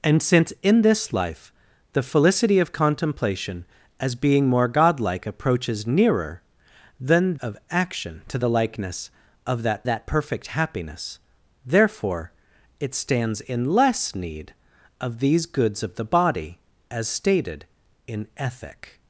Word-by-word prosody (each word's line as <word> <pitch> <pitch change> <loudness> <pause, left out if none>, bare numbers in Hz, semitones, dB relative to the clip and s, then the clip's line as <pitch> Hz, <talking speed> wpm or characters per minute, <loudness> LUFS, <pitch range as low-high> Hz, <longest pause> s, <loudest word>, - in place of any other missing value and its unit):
And 155 0 +4
since, 170 -3 +4
in 210 +4 +6
this 220 0 +3
life, 85 -3 -4 0.4
the 140 - +1
felicity 185 - +4
of 175 - 0
contemplation, 120 - -2 0.3
as 130 -2 -2
being 140 +2 +3
more 125 -1 +3
Godlike, 120 - +2
approaches 120 -2 -2
nearer 120 - +2 0.6
than 170 +7 +3
of 115 -4 -7
action 175 - -3
to 135 - -5
the 120 0 0
likeness 110 -5 -2 0.3
of 125 -2 -3
that 110 -1 -2
that 115 -3 -2
perfect 150 -1 -3
Happiness, 155 - -5 0.5
therefore 115 - +2 0.5
it 140 -3 -5
stands 115 -6 -1
in 125 +7 -2
less 260 - +3
need 80 -5 -9 0.5
of 120 -2 -6
these 155 +5 +2
goods 110 -10 -1
of 110 - -7
the 115 - -6
body 115 - 0 0.3
as 115 -2 -5
stated 185 - -1 0.4
in 110 -2 -8
Ethic. 130 -4 -9
125 Hz, 130 wpm, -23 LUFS, 110-165 Hz, 0.6 s, in